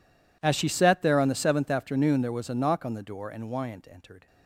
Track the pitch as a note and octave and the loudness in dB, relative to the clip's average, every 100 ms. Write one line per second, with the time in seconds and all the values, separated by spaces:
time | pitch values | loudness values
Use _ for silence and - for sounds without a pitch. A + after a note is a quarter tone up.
0 | _ _ _ _ D#3 C#3+ D#3+ - F3+ F#3 | _ _ _ _ -2 0 -2 4 4 6
1 | D#3+ C#3+ C3+ C3 D#3+ D3 C#3 C3+ - C3+ | 4 4 2 2 0 0 0 -4 -2 0
2 | D3 C#3 B2 A#2+ A#2 B2 C#3+ E3 B2+ G#2+ | 2 2 0 -4 -6 -2 0 -2 -4 -8
3 | G2+ G2 G#2 A2 A2 B2+ B2+ G2 F2+ F#2 | -10 -12 -10 -10 -8 -8 -8 -12 -18 -20
4 | - F#2+ _ _ | -20 -20 _ _